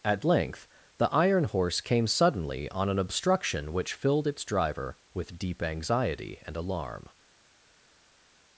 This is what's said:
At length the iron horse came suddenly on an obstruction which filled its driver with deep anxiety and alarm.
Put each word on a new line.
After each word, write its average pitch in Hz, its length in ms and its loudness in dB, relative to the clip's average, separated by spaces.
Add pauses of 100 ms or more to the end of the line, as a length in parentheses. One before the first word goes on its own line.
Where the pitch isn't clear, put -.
At 104 220 0
length 101 420 2 (300)
the - 160 2
iron 180 320 4
horse 92 340 0
came 117 280 2
suddenly 78 640 0
on 95 180 0
an 98 100 2
obstruction 92 720 0
which 87 220 -2
filled 147 340 0
its 147 180 -4
driver 76 540 -2 (160)
with 87 240 -6
deep 90 240 -2
anxiety 80 840 -2
and 80 100 -10
alarm. 73 540 -6 (1500)